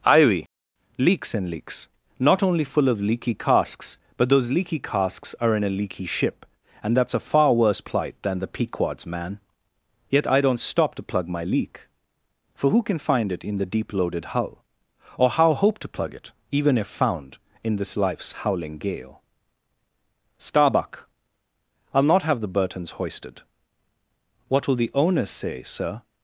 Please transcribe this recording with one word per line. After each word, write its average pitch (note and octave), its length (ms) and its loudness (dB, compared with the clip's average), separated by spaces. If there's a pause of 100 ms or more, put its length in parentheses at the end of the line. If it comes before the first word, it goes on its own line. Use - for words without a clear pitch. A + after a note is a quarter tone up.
Ivy! A#2+ 440 6 (500)
leaks D#3 380 0
and F#2 140 -2
leaks! - 380 -10 (300)
not D3+ 240 4
only F3 220 0
full C3+ 260 2
of A2+ 120 0
leaky A2 340 -2
casks, - 640 -2 (200)
but B2 120 2
those B2+ 220 2
leaky E3 280 -2
casks - 600 -4
are A2+ 160 2
in G#2 80 0
a G2+ 60 0
leaky G2 360 -6
ship; - 400 -4 (360)
and A2+ 160 0
that's B2+ 160 0
a A#2+ 60 0
far D3+ 340 4
worse A2+ 280 4
plight D#2+ 420 -4
than F#2+ 160 -2
the F2+ 80 -4
Pequod's, E2+ 580 -4
man. F2 340 -8 (680)
Yet C#3+ 180 2
I C3+ 140 4
don't C3 180 2
stop - 360 0
to - 80 -8
plug F2+ 240 -2
my E2+ 160 -4
leak; G#2 440 -4 (680)
for - 180 0
who A3 120 4
can F3+ 140 -2
find A#2+ 360 0
it F2 120 -6
in G2+ 140 -4
the F#2+ 80 0
deep G#2+ 260 -2
loaded F2 340 -2
hull; - 380 -6 (540)
or B2 120 4
how D#3+ 240 4
hope G3+ 260 2
to - 80 -8
plug - 260 -6
it, - 180 -18 (180)
even C#3+ 280 2
if G#2 100 -2
found, E2 500 -2 (240)
in A2 140 0
this G2 200 -4
life's - 360 -2
howling E2 460 -4
gale? C#2+ 440 -8 (1160)
Starbuck! - 680 0 (840)
I'll C#3 80 4
not D#3+ 220 4
have D3 160 0
the G#2+ 80 -4
Burtons F#2 440 -2
hoisted." - 500 -10 (1040)
"What C3+ 180 2
will C3+ 100 2
the A#2+ 180 0
owners D3 360 2
say, C#2+ 320 -6
sir?" F#2+ 400 -6 (220)